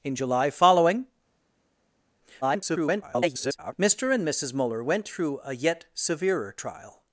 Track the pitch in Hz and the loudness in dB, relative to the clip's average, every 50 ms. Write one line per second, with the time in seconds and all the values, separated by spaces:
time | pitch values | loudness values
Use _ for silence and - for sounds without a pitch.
0 | _ 147 131 120 131 123 127 123 139 147 - - 180 180 185 175 170 165 196 247 | _ -6 -4 -4 -2 0 2 2 2 0 2 6 6 8 8 8 6 4 4 0
1 | 262 _ _ _ _ _ _ _ _ _ _ _ _ _ _ _ _ _ _ _ | -6 _ _ _ _ _ _ _ _ _ _ _ _ _ _ _ _ _ _ _
2 | _ _ _ _ _ _ - - 131 131 147 190 - - 165 156 160 151 185 208 | _ _ _ _ _ _ -8 -4 0 0 0 0 -2 -2 -2 0 0 0 0 -2
3 | - - - 123 - 165 127 - - 127 - - - - - - 185 208 - - | -4 -4 -2 0 0 0 -2 -2 -4 -4 -4 -4 -8 -10 -2 0 2 2 2 0
4 | 262 262 269 240 175 151 143 - 151 131 123 139 131 120 113 113 117 139 170 214 | 0 0 0 0 0 -2 -2 -2 -4 -4 -2 -2 -2 0 -2 -4 -2 -2 -2 -2
5 | 202 - - - 170 151 139 - - 139 135 120 135 165 165 165 - _ _ - | -2 -8 -6 -4 -2 -2 -4 -6 -8 -10 -8 0 0 0 0 0 -8 _ _ -8
6 | - - 165 147 180 190 190 151 104 98 - - - 120 - - - 104 - _ | -4 -4 -2 0 0 0 0 0 -4 -8 -10 -10 -10 -10 -12 -12 -20 -20 -20 _
7 | _ _ | _ _